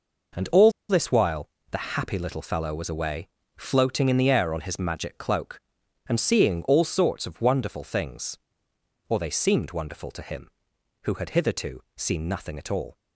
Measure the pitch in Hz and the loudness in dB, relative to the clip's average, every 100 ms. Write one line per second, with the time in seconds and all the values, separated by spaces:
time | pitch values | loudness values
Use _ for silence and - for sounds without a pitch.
0 | _ _ _ - 92 180 220 - - 185 | _ _ _ -6 2 8 8 6 0 0
1 | - 120 90 78 73 _ _ - - - | 4 4 4 0 -8 _ _ -6 -4 -6
2 | - 95 85 80 - 85 80 76 82 80 | -4 -4 -4 -8 -4 -2 -2 -4 -4 -2
3 | 78 76 90 _ _ - - 131 131 - | -2 -4 -10 _ _ -18 0 2 2 2
4 | 135 127 131 127 87 80 92 90 90 82 | 2 4 4 2 2 -2 -4 -4 -4 -4
5 | - _ - 95 - - _ _ _ _ | -8 _ -2 -2 -4 -16 _ _ _ _
6 | - 117 - 233 127 85 - 147 165 - | -4 -2 2 4 4 2 2 2 4 2
7 | 170 - - - 117 135 104 78 71 107 | 2 0 -10 0 2 2 -2 -8 -6 -4
8 | 73 58 - - _ _ _ _ _ _ | -4 -8 -12 -12 _ _ _ _ _ _
9 | _ 110 82 - - 190 76 82 76 76 | _ -4 -2 -2 0 0 -2 -6 -6 -8
10 | 69 - - 71 - _ _ _ _ _ | -10 -10 -10 -10 -12 _ _ _ _ _
11 | - 98 87 165 151 - 76 64 _ - | -4 -4 -2 0 0 -2 -8 -10 _ -10
12 | - 82 80 98 - 76 - 98 62 - | -4 -2 -2 -4 -6 -10 -4 -4 -6 -14
13 | _ | _